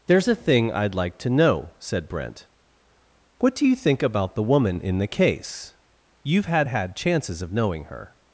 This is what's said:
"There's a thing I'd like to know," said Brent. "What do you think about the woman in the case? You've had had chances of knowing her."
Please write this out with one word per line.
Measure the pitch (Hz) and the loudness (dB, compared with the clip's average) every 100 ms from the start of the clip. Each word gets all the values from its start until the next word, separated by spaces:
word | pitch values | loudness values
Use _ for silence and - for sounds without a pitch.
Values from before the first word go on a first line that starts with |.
| - | 4
"There's | 185 214 | 2 4
a | |
thing | 220 - 123 113 | 0 2 2 2
I'd | - 104 | 0 -2
like | 92 90 - | -2 -4 -4
to | 123 | 0
know," | 131 160 82 85 _ | 2 4 2 -6 _
said | - 98 80 | -6 -6 -4
Brent. | 85 60 57 - _ _ _ _ _ _ _ _ _ | -8 -8 -12 -20 _ _ _ _ _ _ _ _ _
"What | 254 | -2
do | 254 277 | 2 0
you | |
think | 254 156 135 | 2 2 2
about | 135 107 95 | 0 0 -2
the | - | -2
woman | 107 143 110 90 | 2 4 2 0
in | 95 92 | -2 -2
the | |
case? | 101 - 180 80 - - - _ _ _ _ _ | -2 2 2 0 -10 -14 -16 _ _ _ _ _
You've | 135 185 170 | -2 0 2
had | 165 139 | 0 0
had | 117 92 - | -2 -4 -4
chances | 175 165 - 82 | -2 -2 -2 -8
of | 87 | -4
knowing | 107 107 82 71 | -2 -2 -2 -10
her." | 58 - _ _ | -16 -16 _ _